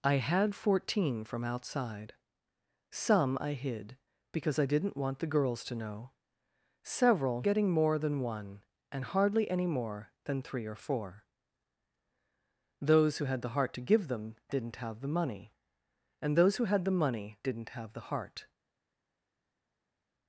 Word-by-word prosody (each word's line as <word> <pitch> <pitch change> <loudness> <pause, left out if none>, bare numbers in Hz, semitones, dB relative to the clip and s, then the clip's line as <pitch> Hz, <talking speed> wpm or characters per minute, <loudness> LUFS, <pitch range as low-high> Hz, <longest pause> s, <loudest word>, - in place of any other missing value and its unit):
I 140 +1 +5
had 180 - +2
fourteen 190 - +1
from 120 +1 -5
outside. 120 -3 -5 0.7
Some 155 - +3
I 145 - -2
hid, 125 -3 -6 0.3
because 155 -3 -1
I 150 - +4
didn't 150 +6 0
want 135 -1 -2
the 165 - -2
girls 140 -6 +1
to 125 - -5
know, 110 +1 -8 0.7
several 135 - +3
getting 205 0 +3
more 155 -2 +3
than 145 -3 -1
one, 105 -4 -6 0.3
and 135 -2 -5
hardly 200 - +3
any 180 0 0
more 110 - -4
than 140 -2 -2
three 125 -3 -6
or 110 0 -7
four. 110 - -5 1.6
Those 155 0 +6
who 150 - -1
had 130 -2 -2
the 120 -2 -4
heart 135 -1 0
to 125 - -6
give 205 - +4
them 110 -3 -6
didn't 120 -4 -3
have 115 0 -8
the 145 +3 -2
money, 130 - -2 0.7
and 150 0 0
those 180 +4 +7
who 240 - +1
had 195 -3 +2
the 190 -2 +2
money 110 -7 -1
didn't 115 -4 -4
have 110 -2 -10
the - - -11
heart. - - -6
135 Hz, 150 wpm, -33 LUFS, 115-160 Hz, 1.6 s, those